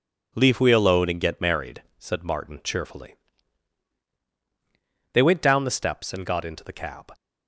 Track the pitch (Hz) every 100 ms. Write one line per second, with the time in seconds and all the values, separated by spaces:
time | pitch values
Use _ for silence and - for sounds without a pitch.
0 | _ _ _ 117 131 123 127 113 98 90
1 | 87 87 85 82 87 80 64 - _ _
2 | - 90 85 76 - 71 - 90 80 71
3 | - _ _ _ _ _ _ _ _ _
4 | _ _ _ _ _ _ _ _ _ _
5 | _ 123 139 185 139 139 135 - 92 80
6 | - 98 92 87 82 80 - - 80 65
7 | - - _ _